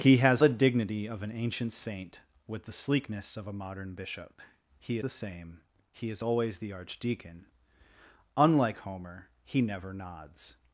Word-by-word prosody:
He 135 -1 +10
has 130 +1 +7
the 150 0 +10
dignity 115 -5 +2
of 110 -3 -8
an 105 - -6
ancient 115 0 -3
saint 100 -5 -5 0.3
with 110 0 -8
the 110 - -10
sleekness 130 -9 -1
of 105 -2 -10
a 105 - -8
modern 95 -1 -9
bishop; 95 +1 -10 0.4
he 115 +11 -4
the 135 - -2
same; 85 -8 -9 0.3
he 115 -2 -6
is 110 - -7
always 115 -3 0
the 105 -2 -8
archdeacon; 90 -1 -7 0.9
unlike 140 -7 +6
Homer, 95 -1 -12 0.2
he 135 - +2
never 95 -4 -4
nods. 90 -6 -13
105 Hz, 155 wpm, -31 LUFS, 95-120 Hz, 0.9 s, He